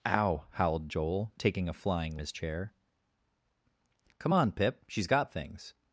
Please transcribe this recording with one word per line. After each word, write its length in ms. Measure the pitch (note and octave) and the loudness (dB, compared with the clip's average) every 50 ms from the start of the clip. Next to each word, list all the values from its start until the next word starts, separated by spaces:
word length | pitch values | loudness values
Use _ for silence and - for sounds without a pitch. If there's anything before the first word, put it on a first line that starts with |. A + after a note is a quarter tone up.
| _ | _
"Ow!" 400 | F2+ F#2 G#2+ G#2+ G2 E2 C#2+ - - | 2 2 4 4 4 2 0 -4 -10
howled 380 | - - F#2 E2+ D#2+ E2 D#2 D2+ | 0 2 2 2 2 0 -4 -4
Joel, 420 | - E2+ D#2 D#2+ F2+ G2 A2 A2 _ | -2 -2 0 0 0 -2 -4 -6 _
taking 320 | - - G#2+ F#2 F#2+ F2+ E2+ | -2 -2 0 0 0 -4 -4
a 40 | D#2 | -6
flying 480 | - - G2+ F#2 E2+ D#2+ D#2+ D#2 D2+ | -4 -2 -2 -2 0 -2 -4 -6 -8
his 140 | D2+ - | -8 -10
chair. 400 | - - - D#2+ D#2 E2+ F#2+ G#2 _ _ _ _ _ _ _ _ _ _ _ _ _ _ _ _ _ _ _ _ _ _ _ _ _ _ _ _ _ _ | -10 -8 -6 -6 -4 -6 -8 -10 _ _ _ _ _ _ _ _ _ _ _ _ _ _ _ _ _ _ _ _ _ _ _ _ _ _ _ _ _ _
"Come 160 | - D3 | 0 2
on, 180 | F#3+ F#3 D3 G#2 | 4 4 4 2
Pip, 340 | - - G2 A2+ - _ _ | 2 2 2 2 2 _ _
she's 200 | - - A2+ F#2 | -6 -4 -4 0
got 260 | F2 C3 C#3+ C#3 - | 2 2 2 2 -2
things!" 420 | - F2 C#2 - E2+ - - - - _ _ _ | -6 -10 -10 -8 -14 -16 -18 -20 -20 _ _ _